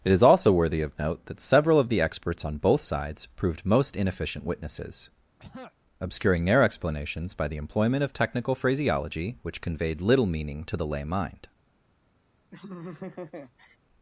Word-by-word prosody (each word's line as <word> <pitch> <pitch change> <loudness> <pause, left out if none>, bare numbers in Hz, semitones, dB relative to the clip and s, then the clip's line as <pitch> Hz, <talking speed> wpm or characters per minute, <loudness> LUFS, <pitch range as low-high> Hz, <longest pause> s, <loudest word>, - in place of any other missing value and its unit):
It 95 - +2
is 95 - +6
also - - +9
worthy 80 -3 +2
of 75 -3 -6
note - - -5
that - - -12
several 155 0 +6
of 130 -5 +1
the 110 -6 +1
experts 85 +1 -2
on 75 -1 -6
both - - +3
sides - - -3
proved 85 -2 -4
most 130 +8 +3
inefficient 95 -2 -4
witnesses, - - -7 0.9
obscuring 85 -2 0
their 100 - +6
explanations 80 +4 -3
by 80 - -2
the 75 +1 -7
employment 110 - -1
of 140 -2 -2
technical 125 +2 -2
phraseology 120 - -2
which 85 -1 -8
conveyed 80 -1 -5
little 120 +5 +4
meaning 75 -3 -6
to - - -6
the 85 - -3
lay 70 -1 -6
mind. 90 +1 -6
85 Hz, 150 wpm, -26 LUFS, 80-115 Hz, 0.9 s, also